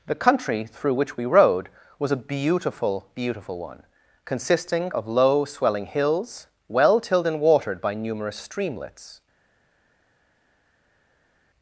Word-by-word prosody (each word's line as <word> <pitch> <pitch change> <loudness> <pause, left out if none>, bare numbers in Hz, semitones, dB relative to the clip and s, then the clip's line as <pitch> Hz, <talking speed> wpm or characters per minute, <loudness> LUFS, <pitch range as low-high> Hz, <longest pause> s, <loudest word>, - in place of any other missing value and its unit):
The - - -2
country 250 - +2
through 125 +5 -2
which 140 -2 -2
we 120 - -4
rode 95 -6 +5 0.3
was 145 -1 -1
a 130 -4 -1
beautiful 140 - -2
beautiful 120 -7 -6
one, 85 -2 -12 0.4
consisting 170 +7 -1
of 110 - -5
low 130 +5 +4
swelling 125 -8 -2
hills, 155 +9 -2 0.2
well 230 - +5
tilled 180 -6 +1
and 155 -2 -3
watered 150 - +3
by 100 - -2
numerous 105 -1 -6
streamlets. 180 - -9
140 Hz, 120 wpm, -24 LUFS, 110-165 Hz, 0.4 s, rode